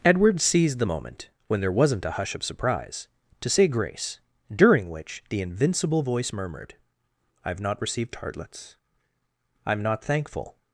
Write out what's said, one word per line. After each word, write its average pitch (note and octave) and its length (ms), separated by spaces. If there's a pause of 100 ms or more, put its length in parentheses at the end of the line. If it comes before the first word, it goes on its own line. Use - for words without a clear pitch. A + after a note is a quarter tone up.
Edward F3+ 380
seized D#3 380
the A#2+ 60
moment, D2 460 (200)
when G#2 100
there F#2+ 120
wasn't A2+ 340
a - 60
hush - 220
of - 100
surprise, - 680 (320)
to B2+ 80
say F#3+ 180
grace, - 540 (320)
during A#2 360
which D#2+ 420
the G#2 100
invincible D3 600
voice B2 320
murmured: F2+ 420 (720)
'I've F2+ 160
not G#2 200
received A#2 300
tartlets. - 640 (920)
I'm G#2 160
not A2 220
thankful.' - 540 (160)